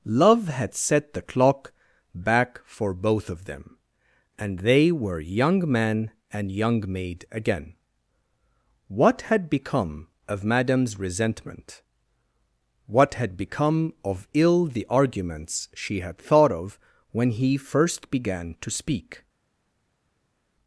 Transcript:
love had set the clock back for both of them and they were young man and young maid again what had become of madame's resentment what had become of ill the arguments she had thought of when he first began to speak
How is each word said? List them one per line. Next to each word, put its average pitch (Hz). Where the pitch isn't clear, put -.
love 190
had 127
set -
the -
clock -
back 113
for 101
both 104
of 90
them 73
and 98
they 135
were 104
young 139
man 110
and 101
young 110
maid 92
again 98
what 170
had 208
become 90
of 101
madame's 123
resentment 98
what 127
had 98
become 156
of 95
ill 170
the 117
arguments 95
she -
had 87
thought 151
of 90
when 120
he 131
first 139
began 92
to -
speak -